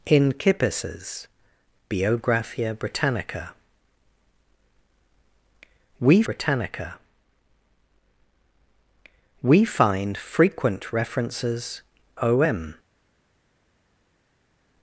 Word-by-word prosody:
In 140 -3 +5
Kippis's 195 +8 -2 0.6
Biographia 115 +2 -1
Britannica - - -3 2.5
we 155 - +7
Britannica 140 - -4 2.5
we 160 - +7
find 100 - +1
frequent 130 - 0
references 120 +1 -4 0.4
O 120 +4 +4
M 90 - 0
120 Hz, 50 wpm, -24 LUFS, 110-140 Hz, 2.5 s, we